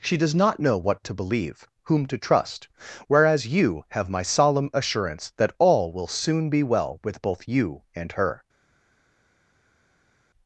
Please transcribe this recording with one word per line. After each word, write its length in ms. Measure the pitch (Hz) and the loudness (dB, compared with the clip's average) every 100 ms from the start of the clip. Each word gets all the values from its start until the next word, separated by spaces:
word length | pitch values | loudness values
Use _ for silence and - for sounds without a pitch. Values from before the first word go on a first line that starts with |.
She 140 | - 170 | -2 0
does 160 | 160 | 0
not 260 | 165 208 - | 2 2 2
know 200 | 147 101 | 0 2
what 240 | 87 98 | 0 -2
to 100 | - | -4
believe, 540 | 98 92 117 78 - - _ | -8 -2 -2 -2 -8 -20 _
whom 240 | - 156 135 | -2 0 0
to 100 | 131 | -6
trust, 500 | - 135 - - - _ - - - | 2 2 2 -12 -18 _ -20 -20 2
whereas 380 | 143 156 156 | 4 6 2
you 400 | 110 175 143 78 - | 0 2 2 0 -6
have 200 | 110 95 | -6 -2
my 140 | 92 | -4
solemn 480 | 90 - 147 139 139 | 0 2 4 2 -2
assurance 580 | - - 113 90 78 - - | -4 -2 -4 -4 -6 -14 -2
that 160 | 110 - | -2 4
all 340 | 180 139 85 | 4 4 0
will 140 | 90 87 | -6 -6
soon 420 | - - 160 156 | -4 -2 0 0
be 140 | 147 | 0
well 360 | 135 110 71 76 | 2 0 0 -6
with 180 | 107 101 | -8 -4
both 260 | 101 90 - | -4 -4 -2
you 360 | 131 98 69 _ | 0 0 -4 _
and 180 | 85 85 | -10 -8
her. 300 | - 92 - _ _ _ _ _ _ _ _ _ _ _ _ _ _ _ _ _ _ _ _ | -2 -2 -4 _ _ _ _ _ _ _ _ _ _ _ _ _ _ _ _ _ _ _ _